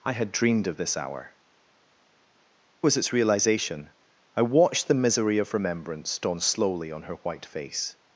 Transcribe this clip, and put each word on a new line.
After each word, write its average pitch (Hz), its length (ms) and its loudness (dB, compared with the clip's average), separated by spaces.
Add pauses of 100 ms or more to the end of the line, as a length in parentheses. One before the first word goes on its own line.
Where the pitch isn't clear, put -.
I 131 100 -4
had 110 180 -2
dreamed 113 360 2
of 80 100 -4
this 85 200 -4
hour. 69 380 -10 (1500)
Was 147 140 4
its 117 160 -2
realization. 107 760 2 (460)
I 110 60 2
watched 139 460 4
the 151 60 4
misery 117 440 4
of 104 160 0
remembrance 82 640 -4
dawn 87 220 -2
slowly 87 520 -2
on 78 120 -10
her 87 120 -10
white 80 300 -8
face. - 520 -10 (200)